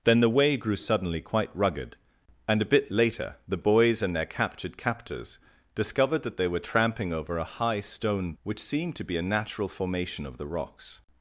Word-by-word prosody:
Then 115 0 +7
the 115 -1 +6
way 140 +4 +5
grew 110 -3 -1
suddenly 90 -6 0
quite - - -1
rugged - - -1 0.5
and 110 0 +3
a - - +2
bit 140 0 +4
later 115 +2 +1
the - - -2
boys 115 +1 +5
and 90 -4 -1
their 80 0 0
captured - - -4
captors - - -5 0.4
discovered 135 +8 +2
that 120 - -6
they 90 - +2
were 85 0 -1
tramping 115 -5 +1
over 80 +2 -4
a 80 - -1
high 115 +5 -2
stone 100 -4 -2
which 105 0 -2
seemed 155 +1 -1
to - - -6
be 90 - -3
a 85 - -1
natural 105 +1 -1
formation 90 -5 -4
of 65 -3 -11
the 75 - -7
rocks. 85 +3 -7
105 Hz, 195 wpm, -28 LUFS, 90-115 Hz, 0.5 s, Then